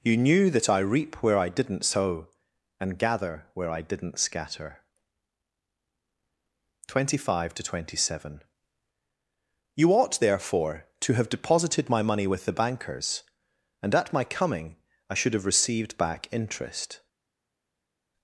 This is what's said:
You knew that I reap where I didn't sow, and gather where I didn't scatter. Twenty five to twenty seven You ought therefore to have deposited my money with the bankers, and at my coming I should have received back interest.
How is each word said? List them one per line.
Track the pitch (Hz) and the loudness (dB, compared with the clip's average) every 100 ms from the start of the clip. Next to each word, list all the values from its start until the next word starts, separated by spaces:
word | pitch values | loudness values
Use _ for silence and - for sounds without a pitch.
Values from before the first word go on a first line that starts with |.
You | 117 113 | 4 4
knew | 127 180 196 | 6 6 4
that | 127 - | 4 4
I | 95 | 2
reap | 98 135 151 - | 4 0 0 0
where | 113 101 | 2 4
I | 90 | 2
didn't | 90 127 95 | 0 -2 -2
sow, | - 104 95 85 80 _ _ _ _ _ | 0 2 0 -2 -8 _ _ _ _ _
and | 95 92 | -8 -2
gather | 117 117 92 78 - | -2 0 -4 -8 -12
where | - 87 | -6 -4
I | 80 | -6
didn't | 80 92 87 - | -4 -6 -6 -4
scatter. | - 85 78 - 78 71 _ _ _ _ _ _ _ _ _ _ _ _ _ _ _ _ _ _ _ _ - | -4 -4 -8 -10 -12 -16 _ _ _ _ _ _ _ _ _ _ _ _ _ _ _ _ _ _ _ _ -4
Twenty | 131 139 143 - | -2 0 -2 -2
five | 87 85 | -2 -2
to | - | -6
twenty | - 87 82 - - | -6 -6 -6 -4 -2
seven | 78 76 76 _ _ _ _ _ _ _ _ _ _ _ _ _ | -4 -10 -16 _ _ _ _ _ _ _ _ _ _ _ _ _
You | - 165 | 2 4
ought | 214 240 - | 6 4 2
therefore | 110 98 - 92 78 78 - _ | 2 2 0 0 0 -4 -14 _
to | - | 0
have | 120 113 | 2 2
deposited | 123 - 165 165 - 131 | -2 2 2 2 -2 2
my | 117 | 2
money | 107 104 | 2 2
with | 98 92 | 0 0
the | - | -2
bankers, | 92 117 127 - 65 - - _ _ _ _ _ _ | -2 -2 -2 -8 -6 -6 -6 _ _ _ _ _ _
and | 101 | 2
at | 131 - | 2 2
my | 147 | -2
coming | 120 - 180 92 80 82 _ _ _ | -2 -2 0 -2 -6 -16 _ _ _
I | |
should | 95 131 | -2 0
have | 110 | 0
received | 95 - - 113 107 - | 2 0 2 -2 -4 -2
back | 85 82 - | -2 -2 -6
interest. | 117 107 - 58 - - - _ _ _ _ _ _ _ _ _ _ _ _ | -6 -6 -6 -8 -8 -12 -14 _ _ _ _ _ _ _ _ _ _ _ _